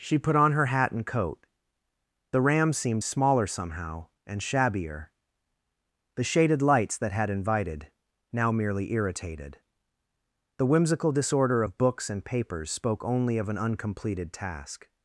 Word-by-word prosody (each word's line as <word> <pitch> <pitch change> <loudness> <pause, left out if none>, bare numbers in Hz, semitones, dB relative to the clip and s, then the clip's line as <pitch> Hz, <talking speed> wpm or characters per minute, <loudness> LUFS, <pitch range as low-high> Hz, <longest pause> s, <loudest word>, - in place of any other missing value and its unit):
She 155 - +2
put 150 +2 0
on 150 0 +6
her 150 0 +3
hat 130 -1 +2
and 115 -1 -5
coat. 110 -9 -4 0.9
The 130 - +3
ram 155 +4 +4
seemed 115 -6 -1
smaller 135 -4 +2
somehow 80 -3 -8 0.2
and 100 +1 -7
shabbier. 95 - -1 1.0
The 125 - -3
shaded 155 +2 +3
lights 145 0 +4
that 110 -4 -3
had 105 0 -1
invited, 95 -7 -3 0.4
now 115 -1 +1
merely 105 -2 -2
irritated; 90 -9 -5 1.0
the 130 - +2
whimsical 165 +1 +3
disorder 135 -4 +2
of 100 -4 -4
books 125 -2 +1
and 100 -2 -7
papers 90 -11 -5
spoke 110 -3 -3
only 120 -1 0
of 110 -2 -3
an 105 -1 -4
uncompleted 105 -5 -5
task. 75 -8 -10
110 Hz, 145 wpm, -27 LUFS, 95-135 Hz, 1.0 s, on